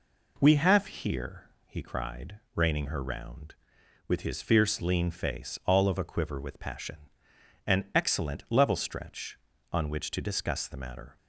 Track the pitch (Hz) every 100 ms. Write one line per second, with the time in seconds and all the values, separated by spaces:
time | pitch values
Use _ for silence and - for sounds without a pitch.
0 | _ _ _ - 143 151 170 202 - -
1 | 104 64 62 90 - _ _ 82 - -
2 | 58 58 82 104 _ - 82 76 71 76
3 | 65 57 57 60 73 - _ _ _ _
4 | - 90 80 67 - 113 104 - 87 90
5 | 85 - 78 60 - - - 95 98 92
6 | 85 - 78 69 69 - - 60 - 73
7 | 73 _ _ _ _ _ - 95 98 165
8 | - - 76 69 - 117 135 92 - -
9 | - - - - _ _ _ 87 76 76
10 | - - 76 - - 69 - 67 64 62
11 | 57 _